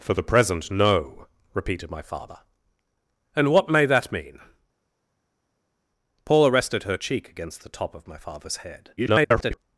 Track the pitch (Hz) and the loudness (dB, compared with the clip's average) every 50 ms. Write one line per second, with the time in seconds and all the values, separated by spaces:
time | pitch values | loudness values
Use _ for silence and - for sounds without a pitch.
0 | - - 98 92 87 - 110 120 117 92 90 82 80 - 95 98 101 104 101 85 | -2 -2 -2 -2 -2 2 4 4 4 4 -2 -6 -6 -6 0 2 4 4 4 2
1 | 76 - - - - _ _ _ _ _ _ 101 - - 92 82 85 78 85 78 | 0 -4 -16 -20 -20 _ _ _ _ _ _ -8 -6 -6 -8 -8 -8 -12 -14 -14
2 | - - - 71 - - - - _ _ _ _ _ _ _ _ _ _ _ _ | -12 -12 -12 -12 -12 -16 -20 -20 _ _ _ _ _ _ _ _ _ _ _ _
3 | _ _ _ _ _ _ _ 151 143 139 151 190 175 160 156 151 147 131 139 123 | _ _ _ _ _ _ _ 0 0 4 4 2 2 4 2 2 4 4 2 0
4 | - - 110 85 71 69 69 - - _ _ _ _ _ _ _ _ _ _ _ | 0 -2 -8 -10 -10 -12 -20 -20 -20 _ _ _ _ _ _ _ _ _ _ _
5 | _ _ _ _ _ _ _ _ _ _ _ _ _ _ _ _ _ _ _ _ | _ _ _ _ _ _ _ _ _ _ _ _ _ _ _ _ _ _ _ _
6 | _ _ _ _ _ - 151 156 151 135 127 127 - - - 104 - 101 95 90 | _ _ _ _ _ 2 4 6 6 6 4 2 0 0 -6 -6 -4 -4 -6 -6
7 | - - 139 113 - - _ - 85 82 - - - - - - 95 - - 85 | -4 -6 -6 -6 -6 -10 _ -14 -14 -14 -14 -18 -20 -20 -10 -10 -10 -10 -10 -16
8 | _ 95 80 78 - - 78 78 - 78 - - - - 71 - _ - _ - | _ -20 -20 -16 -16 -16 -16 -14 -12 -12 -12 -10 -12 -16 -18 -18 _ -20 _ -6
9 | 117 - 107 156 151 _ 120 110 - 117 - _ _ _ _ | 0 2 2 2 4 _ 2 0 0 -4 -6 _ _ _ _